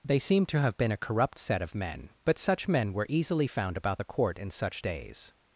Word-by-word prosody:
They 140 -1 +3
seem 195 +7 +4
to 155 - +1
have 130 -9 +1
been 120 -3 +2
a 105 - -1
corrupt - - 0
set 95 - +2
of 85 +2 -7
men; 95 -6 -6 0.2
but 160 0 +3
such 190 0 +2
men 130 - +2
were 105 +2 -2
easily 160 0 +2
found 95 -8 -3
about 95 0 -2
the - - -5
court - - -1
in 100 -1 -8
such - - -3
days. - - -6
125 Hz, 235 wpm, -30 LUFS, 95-160 Hz, 0.2 s, seem